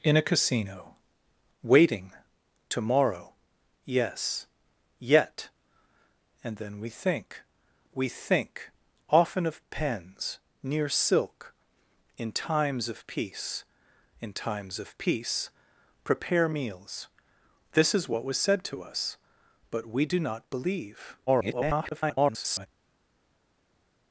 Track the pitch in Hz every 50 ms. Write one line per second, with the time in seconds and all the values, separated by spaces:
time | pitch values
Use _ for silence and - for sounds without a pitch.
0 | - 156 147 156 151 - 180 156 - - 135 113 104 98 95 92 - - - _
1 | _ _ _ _ _ _ _ _ _ _ _ _ - 113 123 147 170 156 120 95
2 | 92 95 - - _ _ _ _ _ _ _ _ _ _ - - 107 110 123 139
3 | 139 117 92 87 90 - _ _ _ _ _ _ _ _ _ _ _ - 123 127
4 | 117 104 - - - - - - - _ _ _ _ _ _ _ _ _ _ _
5 | 127 117 143 156 104 - _ - - - _ _ _ _ _ _ _ _ _ _
6 | _ _ _ _ _ _ _ _ - 120 110 101 107 104 104 101 107 117 - -
7 | - 185 165 120 - _ - - - _ _ _ _ _ _ _ _ _ _ 131
8 | 131 127 - - - - 185 151 - - _ - - - _ _ _ _ _ _
9 | _ - - 165 170 - - 190 170 165 - - _ _ - - 156 143 117 95
10 | 82 - 190 - - - - - _ _ _ _ - 135 147 156 151 143 - -
11 | - - 196 156 107 - _ _ - - _ _ _ _ _ _ _ _ _ _
12 | _ _ _ - 120 113 - - - - 160 151 151 143 135 123 107 117 107 -
13 | - - - - 117 95 - - - - - - - _ _ _ _ _ _ _
14 | _ _ _ - 117 110 95 - - 117 107 104 98 95 92 - 98 - - -
15 | - 185 143 113 120 - - - - - _ _ _ _ _ _ _ _ _ _
16 | _ - 135 - - - 180 170 165 160 156 151 135 110 95 90 98 - - -
17 | - - _ _ _ _ _ _ _ _ _ _ _ _ - 160 160 - - 190
18 | - - 117 113 123 135 131 - - - 196 190 - - - 95 87 - - -
19 | - - - _ _ _ _ _ _ _ _ _ _ _ - 117 - 117 107 131
20 | 151 143 175 180 165 123 110 113 _ _ - 127 131 180 196 180 113 101 110 -
21 | - - - _ _ 127 135 123 101 104 - 123 131 151 147 151 156 - 151 -
22 | 156 151 135 135 143 143 113 - - - - 107 98 _ _ _ _ _ _ _
23 | _ _ _ _ _ _ _ _ _ _ _ _ _ _ _ _ _ _ _ _
24 | _ _